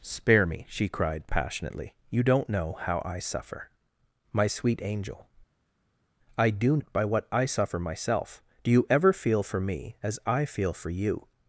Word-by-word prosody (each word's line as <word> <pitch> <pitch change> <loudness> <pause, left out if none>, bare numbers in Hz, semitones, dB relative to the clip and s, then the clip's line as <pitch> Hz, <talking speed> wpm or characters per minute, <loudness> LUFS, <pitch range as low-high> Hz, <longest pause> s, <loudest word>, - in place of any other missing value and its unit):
"Spare 110 -5 +5
me!" 80 - -7
she - - -2
cried, 80 -1 -3
passionately. - - -5 0.2
"You 120 +1 +1
don't 130 0 +4
know 95 -6 -2
how - - -3
I - - -6
suffer." - - -7 0.6
"My 105 0 +3
sweet 115 +3 0
angel, 100 0 -6 1.1
I 115 0 +5
do 120 +8 +3
it 145 - -2
by 105 - +1
what 110 +1 0
I 120 +3 +3
suffer 105 -8 -1
myself! 80 -2 -3 0.2
Do 120 - 0
you 120 +1 +6
ever 190 +7 +7
feel 110 - +1
for 95 -1 -4
me 95 +4 -5
as 105 +4 -4
I 125 +6 +1
feel 100 - -2
for 80 - -9
you?" 95 +5 -3
105 Hz, 170 wpm, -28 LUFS, 95-120 Hz, 1.1 s, ever